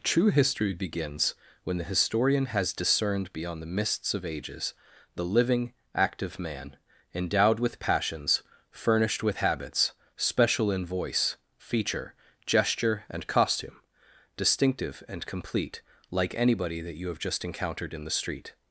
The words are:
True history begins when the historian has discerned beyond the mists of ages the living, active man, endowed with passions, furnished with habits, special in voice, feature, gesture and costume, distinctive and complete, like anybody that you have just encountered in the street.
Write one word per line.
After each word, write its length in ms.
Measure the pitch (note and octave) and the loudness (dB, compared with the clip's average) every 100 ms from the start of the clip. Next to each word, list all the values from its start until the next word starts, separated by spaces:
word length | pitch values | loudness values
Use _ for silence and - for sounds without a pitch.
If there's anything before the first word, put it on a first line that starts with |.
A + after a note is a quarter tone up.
True 280 | - - G#3 | 2 4 6
history 420 | C#3+ C3+ - G#2 | 6 4 2 -2
begins 640 | F2 F2+ E2 D2+ D2 - - - _ | -2 -4 -4 -4 -2 -4 -4 -20 _
when 140 | - F2+ | -4 -4
the 60 | |
historian 640 | E2 F#2+ - A2+ C3 C#3 C3+ | -2 0 0 2 2 2 0
has 260 | G#2+ F#2 | 0 -2
discerned 580 | - - - G#2 G2 F#2 | -2 0 2 2 0 -2
beyond 280 | D#2+ E2+ E2 | -6 -6 -6
the 100 | E2 | -4
mists 440 | F#2 - - - | -2 -2 -4 -4
of 100 | G2+ | -4
ages 480 | E2+ D#2 - D#2 - - _ - _ | -4 -6 -8 -8 -8 -10 _ -20 _
the 100 | - | -6
living, 480 | F2 A2 B2 B2 A#2+ _ _ | 2 4 4 2 0 _ _
active 460 | - F#2+ - F#2 - | 0 0 0 -6 -4
man, 360 | E2 C#2 C#2 - _ _ _ | -6 -6 -10 -14 _ _ _
endowed 460 | F2 F2+ G2 G#2+ A2+ | -4 0 6 6 6
with 200 | A#2+ - | 0 -2
passions, 640 | - E2 - D#2+ C#2+ - _ _ _ | 0 0 0 -4 0 -2 _ _ _
furnished 500 | - - A2 A2 - | -4 2 4 2 0
with 160 | G#2+ - | -2 2
habits, 540 | F#2+ D#2 C#2 - - - _ | 0 0 -4 -2 -2 -2 _
special 560 | - - - A#2+ - G#2+ | -4 -2 4 4 4 2
in 160 | F#2+ F2 | 0 -2
voice, 480 | F#2 D#2 - - - _ _ | -2 -2 -2 -2 -4 _ _
feature, 580 | - A#2 G#2 D#2 B1+ _ _ _ - | -2 -2 0 -4 -6 _ _ _ 2
gesture 560 | G#2+ G#2+ - A2+ G#2+ - | 2 4 0 0 0 -4
and 160 | F2 - | -8 0
costume, 500 | B2 A2 - - - _ _ _ - _ - | 2 4 0 -6 -16 _ _ _ -20 _ -2
distinctive 640 | G2 - C3+ C3 D#2 - - | 0 4 2 2 -6 -6 -10
and 180 | F#2 - | -10 -6
complete, 540 | F#2+ - G#2+ D2 - _ _ _ | -8 -2 -2 -2 -8 _ _ _
like 240 | F#2 F#2 | -2 -2
anybody 480 | - A#2+ G#2 F2 E2 | 2 2 2 0 -4
that 140 | E2 D#2+ | -6 -6
you 120 | F2+ | -6
have 100 | E2+ | -4
just 240 | F#2+ - | -4 -4
encountered 520 | F2+ E2 F2 D#2+ E2+ | -6 -4 -4 -4 -6
in 100 | D#2 | -6
the 60 | D2+ | -4
street. 420 | - - C#2+ - _ _ | -4 -4 -8 -10 _ _